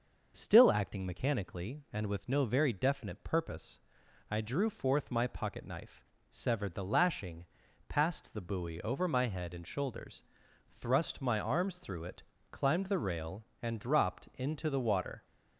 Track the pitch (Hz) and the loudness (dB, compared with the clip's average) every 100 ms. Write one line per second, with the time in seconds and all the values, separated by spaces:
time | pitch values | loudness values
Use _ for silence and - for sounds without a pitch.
0 | _ _ _ - - 220 240 107 98 98 | _ _ _ -12 8 10 10 6 0 -2
1 | 92 87 135 131 90 87 92 147 - 107 | -4 -2 0 0 -2 -6 -6 -8 -8 -4
2 | 107 101 - 139 120 123 151 101 127 - | -2 -2 0 0 2 2 2 2 0 0
3 | 104 87 - 165 - 80 - - _ _ | -6 -8 0 0 0 -8 -10 -18 _ _
4 | _ - - 110 107 135 220 - 135 143 | _ -20 -4 -4 0 0 0 0 0 0
5 | - 120 123 - 104 - 90 87 - - | 0 -2 -2 -2 -4 -4 -8 -10 -10 -18
6 | _ _ _ - - 113 101 101 95 127 | _ _ _ -4 -2 0 -2 -4 0 2
7 | 175 - 92 82 87 _ _ _ _ 147 | 2 0 -8 -10 -14 _ _ _ _ 0
8 | 160 165 - 107 90 95 85 82 104 139 | 0 -2 -8 -8 -4 -2 -2 -4 -4 -2
9 | 180 131 123 95 87 85 85 - 139 - | 0 0 0 -2 -4 -6 -6 -4 -4 -4
10 | - - _ _ - _ _ - 120 135 | -12 -16 _ _ -20 _ _ -10 2 2
11 | 170 - 135 107 95 143 190 - - 87 | 2 -2 0 0 2 0 0 -6 -6 -4
12 | 82 - - _ _ - 139 170 190 190 | -6 -10 -20 _ _ -2 0 2 0 0
13 | 101 85 80 101 - _ 117 113 117 147 | 0 0 -2 -6 -12 _ -4 -4 0 2
14 | 95 - - - 131 151 156 135 120 95 | 2 -2 -18 -6 -4 -2 -2 0 2 2
15 | 82 82 _ _ _ | 0 -10 _ _ _